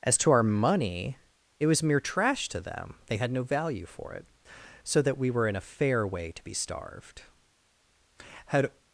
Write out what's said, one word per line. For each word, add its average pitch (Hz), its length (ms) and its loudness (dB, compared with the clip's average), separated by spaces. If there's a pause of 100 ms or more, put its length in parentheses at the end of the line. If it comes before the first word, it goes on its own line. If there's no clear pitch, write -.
As 123 160 4
to 160 120 4
our 120 120 8
money, 110 720 0 (420)
it 151 80 2
was 160 160 4
mere 147 160 4
trash 233 500 -2
to 95 100 -6
them, 87 360 -10 (120)
they 110 100 -2
had 120 140 0
no 127 120 -2
value 139 420 -2
for - 280 -14
it; - 120 -12 (580)
so - 180 2
that 135 160 2
we 131 120 2
were 120 160 2
in 98 120 0
a - 140 -8
fair 123 360 2
way 85 240 -6
to - 100 -16
be - 120 -14
starved. - 720 -10 (1200)
Had 240 260 2 (220)